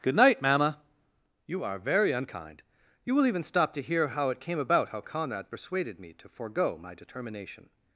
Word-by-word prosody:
"Good 130 - +1
night, 250 +2 +8
mamma." 145 +2 +3 0.6
"You 185 +3 -5
are 95 - -4
very 195 - +3
unkind. 85 - -7 0.4
You 250 - -1
will 280 -1 +5
even 180 -9 -1
stop 175 -2 +2
to 140 -2 -5
hear 165 +1 +1
how 145 -1 -1
it 130 - -4
came 175 0 -5
about 140 -4 +2
how 110 - -8
Conrad 145 -11 -6
persuaded 180 - -5
me 85 -3 -16
to - - -22
forego - - -3
my 90 +2 -15
determination." 110 -5 -12
140 Hz, 190 wpm, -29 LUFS, 105-175 Hz, 0.6 s, night